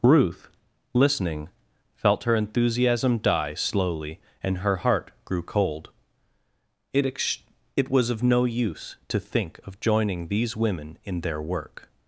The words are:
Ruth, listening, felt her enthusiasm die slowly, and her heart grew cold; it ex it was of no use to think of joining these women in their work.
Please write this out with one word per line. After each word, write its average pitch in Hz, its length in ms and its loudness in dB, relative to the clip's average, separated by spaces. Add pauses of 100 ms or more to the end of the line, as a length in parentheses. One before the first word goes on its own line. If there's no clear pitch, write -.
Ruth, 123 460 4 (440)
listening, 87 560 0 (460)
felt 101 280 2
her 117 120 2
enthusiasm 120 840 0
die 80 340 0
slowly, 80 680 -2 (220)
and 95 180 -2
her 95 180 0
heart 104 340 -2 (140)
grew 87 180 -2
cold; 80 480 -2 (1000)
it 135 120 2
ex - 380 -4 (320)
it 127 140 -2
was 123 200 2
of 117 140 -2
no 123 220 4
use 117 520 -4 (120)
to 104 100 0
think 95 460 -4
of 95 160 -14
joining 104 480 0
these 113 260 -2
women 85 480 -2
in 90 180 -4
their 78 220 -4
work. 80 460 -6 (180)